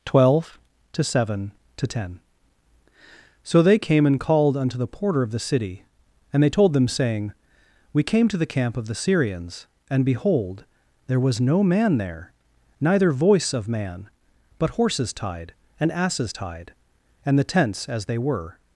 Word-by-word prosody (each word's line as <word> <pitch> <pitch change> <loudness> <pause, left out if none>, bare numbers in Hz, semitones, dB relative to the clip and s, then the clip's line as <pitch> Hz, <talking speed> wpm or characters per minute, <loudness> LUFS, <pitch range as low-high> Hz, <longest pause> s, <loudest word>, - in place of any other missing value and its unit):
Twelve 135 +4 +4 0.3
to 160 - 0
seven 110 -7 -2 0.3
to - - -3
ten 90 -6 -8 1.2
So 170 - +5
they 195 +5 +7
came 155 -8 +3
and 140 -2 +3
called 150 0 +3
unto 125 -2 -3
the 125 -1 -3
porter 200 -8 -2
of 120 -4 -3
the 120 - -4
city: 100 -7 -4 0.5
and 140 - +4
they 145 - +6
told 200 +1 +4
them, 130 -3 +3
saying, 110 -7 -2 0.6
We 150 0 +3
came 225 +8 +3
to 205 -3 -3
the 160 -2 -1
camp 130 -3 -3
of 115 -3 -6
the 115 - -6
Syrians, 100 - -2 0.2
and, 135 -1 +1
behold, 120 - -1 0.4
there 130 0 +1
was 125 -1 0
no 155 +11 +3
man 195 -2 +3
there, 85 -5 -9 0.5
neither 185 +4 +3
voice 170 +3 +3
of 115 -6 -4
man, 100 -3 -7 0.5
but 160 - -1
horses 205 - -1
tied, 85 -3 -10 0.3
and 155 +2 +1
asses 170 - -2
tied, 85 -3 -12 0.5
and 140 0 +3
the 140 - +2
tents 135 - 0
as 115 -4 -5
they 115 +3 -4
were. 120 - -4
130 Hz, 165 wpm, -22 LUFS, 105-160 Hz, 1.2 s, they